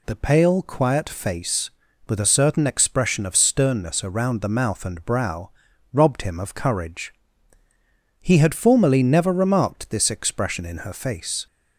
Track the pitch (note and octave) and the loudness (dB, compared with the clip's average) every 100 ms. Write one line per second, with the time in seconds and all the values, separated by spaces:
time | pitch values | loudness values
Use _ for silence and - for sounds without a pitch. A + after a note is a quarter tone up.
0 | - A2 - D3+ E3+ F#3 - - B2+ C#3+ | -10 -6 2 4 4 2 -4 -2 0 0
1 | - - G#2+ F2 F2+ - - _ _ _ | -4 -8 -6 -6 -4 -6 -6 _ _ _
2 | - G#2 G2+ - C#3+ D#3+ C#3+ - - C3+ | -6 -2 0 2 2 2 0 2 0 0
3 | A#2+ - F#2+ - - - C3+ A#2+ E2 - | -2 -4 -2 0 0 2 0 0 -4 -6
4 | G2 G2+ B2 A#2 G#2 A2+ B2+ - F#2+ E2+ | -6 -4 -2 -2 -2 0 -2 -2 -8 -8
5 | - A#2+ A2+ E2 F2 _ _ _ _ B2 | -4 -2 -2 -6 -12 _ _ _ _ 2
6 | D#3 B2 G2 E2+ G2 - C#3 G2+ D#2+ E2+ | 2 2 -6 -6 -8 -4 -2 -2 -6 -12
7 | - _ _ _ _ _ _ _ _ _ | -14 _ _ _ _ _ _ _ _ _
8 | _ _ - F3 D#3 - A3+ B3+ E3+ C3 | _ _ 2 6 6 4 4 6 6 4
9 | B2+ D#3+ F3 F#3 F#3+ G3 A2 - - G#2+ | 4 4 2 0 2 2 0 -6 -8 -4
10 | - A2 - - G2 - E2+ E2+ G2 F2 | -4 -2 -6 -4 -6 -4 -8 -10 -10 -8
11 | C3+ F2+ - - - _ _ | -8 -8 -8 -10 -10 _ _